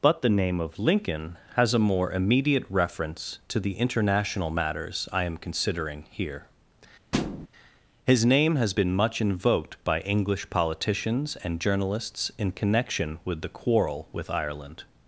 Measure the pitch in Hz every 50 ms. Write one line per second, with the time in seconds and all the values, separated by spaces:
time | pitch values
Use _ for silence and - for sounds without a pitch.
0 | - 147 170 - - 120 104 101 95 90 90 87 82 78 - - 104 143 196 208
1 | 208 - 80 78 78 87 87 - - - - - 123 110 120 113 107 104 98 92
2 | 90 - - 95 95 98 123 131 135 147 139 135 - - 95 95 87 85 - -
3 | 80 78 82 - - - - - _ _ - 113 92 101 95 - 120 127 - 117
4 | 104 104 98 101 104 - - 98 87 80 80 85 80 78 78 80 80 85 - -
5 | - - 90 92 90 87 85 82 - 90 82 - - 107 87 85 80 76 73 76
6 | 76 - - - 92 76 71 71 - _ _ _ _ _ _ _ - - - -
7 | _ _ - - - - - - - - _ - - - _ _ _ _ _ _
8 | _ - 131 117 117 120 131 143 151 160 165 139 120 101 95 110 95 90 92 98
9 | 107 117 - - 113 101 95 87 - 123 110 87 80 - - - _ 87 80 82
10 | - 101 101 104 98 98 98 90 - - - 90 85 82 80 - - 110 101 -
11 | - 113 113 131 147 147 - - - - 85 82 - 104 98 98 98 95 101 113
12 | - - - - - - - - 104 95 92 - 113 101 107 113 - - - -
13 | 85 76 80 80 - 92 87 80 80 85 - - - - 113 110 92 78 73 73
14 | - - - 90 87 - 85 82 78 76 73 73 71 73 80 - - _ _ _
15 | _